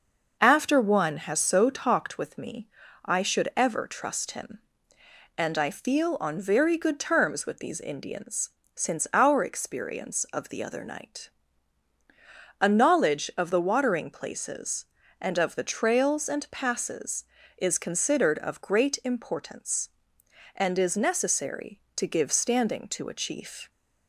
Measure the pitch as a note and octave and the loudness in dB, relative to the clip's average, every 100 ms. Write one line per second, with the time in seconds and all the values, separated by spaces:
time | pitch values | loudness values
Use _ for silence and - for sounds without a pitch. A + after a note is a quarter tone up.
0 | _ _ _ _ - D4+ - C#4+ G#3 G#3 | _ _ _ _ 6 6 6 4 6 4
1 | E3 D3+ - D3+ - F#3 B3 C4 B3+ F#3 | 2 -2 -6 -4 2 4 4 2 2 2
2 | - - - - - - - _ - - | 0 -8 -8 -8 -10 -10 -14 _ -20 -16
3 | - F#3 G3 - - - B3+ G#3+ - - | -2 -2 0 0 0 2 2 0 -6 -8
4 | - - - - - - _ _ _ _ | -8 -6 -8 -10 -12 -16 _ _ _ _
5 | - - - - E3 D#3+ C#3+ - - C#4+ | -20 -20 -14 -4 -2 0 -2 -2 0 0
6 | E4+ D#4+ D#3 D#3+ G3 G#3+ D#4+ E4 E4 D4 | 0 -2 -4 -4 0 2 2 2 -2 -2
7 | - E4 E3+ C#3+ - - - - - C#3+ | 0 2 2 -2 -8 -8 -10 -8 -8 -8
8 | - - - - - _ _ - - E3 | -8 -10 -8 -8 -8 _ _ -8 -4 -4
9 | - G3 C4+ C#4 - - - - - - | 0 4 6 4 0 -6 -8 -6 -6 -8
10 | - - - - - - - - - - | -6 -6 -4 -6 -6 -8 -6 -8 -10 -12
11 | - - - _ _ _ _ _ _ _ | -14 -18 -18 _ _ _ _ _ _ _
12 | _ _ - - - _ G3 G#3 C#4 F4 | _ _ -20 -20 -20 _ 4 8 8 6
13 | E3 D3 - - F3 F3+ F3 A#3+ C#4 E3 | 4 2 -2 -4 0 2 2 2 2 0
14 | E3 - - - - - - - - _ | -4 -10 -10 -8 -10 -8 -8 -8 -10 _
15 | _ _ F#3+ E3+ E3 - B2 - A3 A#3+ | _ _ -2 0 0 -2 -6 0 2 4
16 | C#4 D4+ - D4 - - B3+ A#3+ - - | 4 0 -2 -4 -6 -4 -2 -2 -6 -8
17 | - - - _ - _ F3+ E3+ - E3+ | -8 -8 -10 _ -20 _ 0 0 -2 -2
18 | - D4 F3 D#3 - - - G3+ C#4 C#4 | 2 4 4 2 -4 -8 0 2 2 0
19 | B3+ A#3+ - D#3+ - - - - - _ | -4 -6 -4 -6 -6 -14 -6 -6 -6 _
20 | _ _ _ - - - F#3+ F#3 F3+ G3+ | _ _ _ -20 -20 -2 0 2 0 2
21 | C#4+ F4+ F#3 - - - - - _ - | 0 0 -2 -2 -2 -8 -12 -16 _ -6
22 | F3 E3 C#3+ - - A#3+ A3+ - - - | -2 0 2 2 2 2 2 -2 -6 -8
23 | - - - - - - - _ _ _ | -8 -6 -8 -8 -12 -16 -18 _ _ _